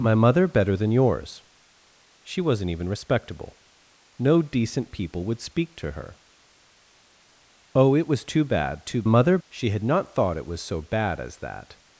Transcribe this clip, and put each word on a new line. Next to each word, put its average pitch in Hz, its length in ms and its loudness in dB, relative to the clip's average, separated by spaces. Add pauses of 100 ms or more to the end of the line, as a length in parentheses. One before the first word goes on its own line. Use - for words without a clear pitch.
"My 113 140 4
mother 127 320 6
better 101 280 2
than 107 160 0
yours 117 520 0 (800)
she - 180 -8
wasn't 107 300 0
even 87 180 -4
respectable; - 680 -6 (580)
no 151 240 4
decent 127 480 -2
people 90 360 -8
would 113 140 -4
speak - 380 -6
to 76 140 -8
her"... 73 260 -14 (1600)
Oh, 135 200 6
it 160 120 0
was 147 180 -2
too 156 180 0
bad 78 440 -2
too 120 180 -4
mother; 127 320 6 (100)
she - 220 -4
had 101 120 -4
not 147 320 -2
thought 92 220 0
it 69 100 -8
was 85 140 -8
so 85 200 -6
bad 98 380 -4
as 62 200 -12
that. 50 400 -14 (200)